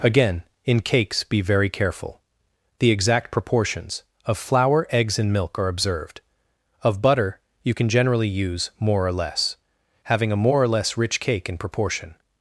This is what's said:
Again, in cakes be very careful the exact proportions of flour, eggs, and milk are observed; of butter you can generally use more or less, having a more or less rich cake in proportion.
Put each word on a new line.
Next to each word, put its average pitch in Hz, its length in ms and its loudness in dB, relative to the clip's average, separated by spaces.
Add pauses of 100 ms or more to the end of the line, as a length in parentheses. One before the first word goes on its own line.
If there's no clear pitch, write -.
Again, 110 380 2 (240)
in 120 140 2
cakes - 440 0
be 107 180 0
very 98 280 2
careful - 520 -6 (580)
the 123 100 4
exact 113 400 2
proportions - 720 -2 (240)
of 113 120 0
flour, 135 540 2
eggs, 117 280 0
and 104 140 0
milk 98 260 -2
are 95 80 -2
observed; 87 540 -4 (600)
of 101 200 0
butter 123 400 2 (220)
you 120 100 0
can 117 160 0
generally 120 400 2
use 95 500 -4
more 104 260 2
or 90 60 0
less, 85 460 -4 (460)
having 110 280 0
a 104 120 0
more 139 180 4
or 127 60 4
less 113 320 -2
rich 113 200 -2
cake 110 300 -4
in 90 80 -6
proportion. 92 560 -6 (280)